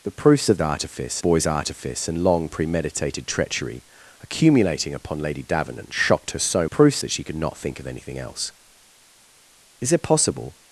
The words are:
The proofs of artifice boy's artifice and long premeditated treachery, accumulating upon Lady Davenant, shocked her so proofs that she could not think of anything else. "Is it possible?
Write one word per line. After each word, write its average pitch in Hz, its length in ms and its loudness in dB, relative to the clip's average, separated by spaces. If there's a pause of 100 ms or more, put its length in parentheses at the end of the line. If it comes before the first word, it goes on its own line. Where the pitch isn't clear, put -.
The 101 80 -6
proofs - 380 4
of 95 100 4
artifice 73 640 -4
boy's 82 280 4
artifice 76 640 -4
and 85 140 -2
long 87 260 2
premeditated 76 760 -4
treachery, - 580 -4 (360)
accumulating 95 760 2
upon 76 240 -8
Lady 73 240 -4
Davenant, 65 500 -4
shocked - 380 2
her 80 80 -8
so 82 300 0
proofs 147 380 4
that - 100 -6
she - 120 -4
could 76 120 -8
not 78 220 -4
think - 220 -6
of 64 80 -12
anything 64 300 -10
else. 62 360 -10 (1300)
"Is 120 140 0
it 170 100 2
possible? 117 540 0 (160)